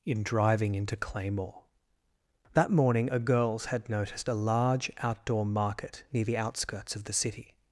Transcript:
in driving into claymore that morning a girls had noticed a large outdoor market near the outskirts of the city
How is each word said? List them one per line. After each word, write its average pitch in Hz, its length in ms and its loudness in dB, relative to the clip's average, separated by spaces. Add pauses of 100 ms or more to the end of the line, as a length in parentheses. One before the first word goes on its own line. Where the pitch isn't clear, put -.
in 110 180 -2
driving 107 520 2
into 101 200 -4
claymore 98 680 -6 (920)
that 160 160 4
morning 123 420 6
a 127 80 0
girls 117 460 2
had 120 240 -4
noticed 104 400 -2
a 123 60 -2
large 117 640 2
outdoor 113 480 -2
market 104 580 -2 (100)
near 113 100 2
the 117 140 0
outskirts - 580 -6
of 104 80 -10
the 107 100 -8
city - 440 -6 (140)